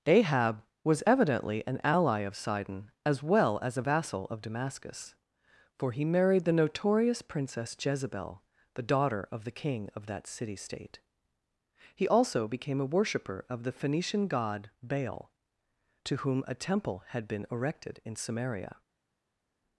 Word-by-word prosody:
Ahab 120 - +6 0.2
was 155 -1 +3
evidently 215 - +4
an 130 +1 -2
ally 150 -7 +5
of 100 0 -5
Sidon 100 -1 -5
as 145 -2 +2
well 170 - +5
as 125 +1 -3
a 130 - 0
vassal 140 -9 0
of 115 -2 -9
Damascus, 120 +5 -7 0.6
for 135 - -1
he 145 +5 -2
married 185 +3 +5
the 170 - +4
notorious 210 +9 +3
princess 125 -6 -5
Jezebel, 100 - -4 0.3
the 125 - -5
daughter 140 +3 +2
of 115 -3 -8
the 120 - -7
king 125 -11 -4
of 105 -1 -10
that 100 -3 -8
city 105 -5 -7
State. - - -11 1.0
He 190 - +1
also 210 - +4
became 130 +5 -3
a 135 - +1
worshipper 145 - 0
of 125 -1 -6
the 130 - -2
Phoenician 170 - 0
god 105 - -2
Baal, 130 -4 -4 0.7
to - - -1
whom 135 -1 0
a 130 - -5
temple 170 - -2
had 120 -3 -5
been 105 -2 -5
erected 135 +6 -5
in 110 0 -10
Samaria. 120 -3 -5
130 Hz, 150 wpm, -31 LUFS, 110-155 Hz, 1.0 s, Ahab